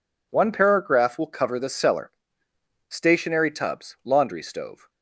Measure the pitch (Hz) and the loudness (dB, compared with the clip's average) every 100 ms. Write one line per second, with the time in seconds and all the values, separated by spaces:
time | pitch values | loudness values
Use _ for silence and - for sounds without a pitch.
0 | _ _ _ 135 214 - 202 202 - 131 | _ _ _ 0 0 2 2 2 2 2
1 | 120 - 156 - 127 123 131 - 147 85 | 2 -2 -8 -2 -2 -2 -6 0 0 0
2 | 58 _ _ _ _ _ _ _ _ - | -6 _ _ _ _ _ _ _ _ -2
3 | 165 170 - 165 156 - 101 67 - _ | 2 2 0 0 -2 -2 -8 -8 -14 _
4 | 117 139 123 85 - 82 62 50 _ _ | 0 2 2 -4 -10 -10 -12 -14 _ _